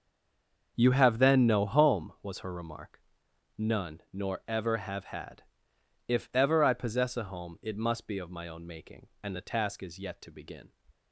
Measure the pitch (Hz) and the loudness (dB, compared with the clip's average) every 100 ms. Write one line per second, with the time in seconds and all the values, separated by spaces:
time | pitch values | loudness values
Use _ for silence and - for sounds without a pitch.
0 | _ _ _ _ _ _ _ - 123 131 | _ _ _ _ _ _ _ 4 4 6
1 | 131 113 131 135 120 104 101 127 151 98 | 4 6 6 6 6 4 4 4 4 4
2 | 92 - 101 92 92 90 82 78 - _ | -4 -10 -10 -8 -8 -8 -10 -12 -16 _
3 | _ _ _ _ _ - 110 110 85 78 | _ _ _ _ _ -4 0 0 -2 -10
4 | _ 98 98 92 - 113 113 110 101 98 | _ -6 -4 -4 -4 -2 0 -2 -4 -8
5 | - 87 - - _ _ _ _ _ _ | -6 -10 -10 -14 _ _ _ _ _ _
6 | - 120 - 127 139 160 143 123 117 113 | -2 -2 0 2 4 4 4 2 -2 0
7 | 127 123 98 92 87 87 110 104 117 117 | -2 -2 -6 -8 -8 -8 -8 -2 -2 -2
8 | - 98 85 87 85 82 85 82 - - | -4 -6 -6 -8 -8 -10 -10 -12 -14 -20
9 | - _ 104 92 - 117 104 - 90 90 | -20 _ -8 -8 -4 -2 -2 -6 -12 -8
10 | 95 - - 78 80 78 - _ _ _ | -10 -10 -16 -16 -14 -14 -16 _ _ _
11 | _ | _